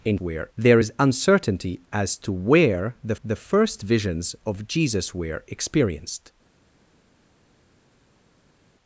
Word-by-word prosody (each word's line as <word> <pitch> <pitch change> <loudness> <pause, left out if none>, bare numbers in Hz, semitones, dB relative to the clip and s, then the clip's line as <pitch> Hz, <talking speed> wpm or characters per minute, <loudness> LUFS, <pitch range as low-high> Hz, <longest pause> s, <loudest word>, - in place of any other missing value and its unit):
In 110 -3 0
were, 85 -3 -7
there 120 0 +7
is 110 -2 +2
uncertainty 130 - +2
as 100 -2 0
to 105 - -6
where 115 - +3
the 110 -1 -3
the 110 -1 -3
first 220 - 0
visions 95 -7 -1
of 105 -1 -7
Jesus 115 - -1
were 85 -3 -7
experienced. - - -3
110 Hz, 110 wpm, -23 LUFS, 90-130 Hz, -, there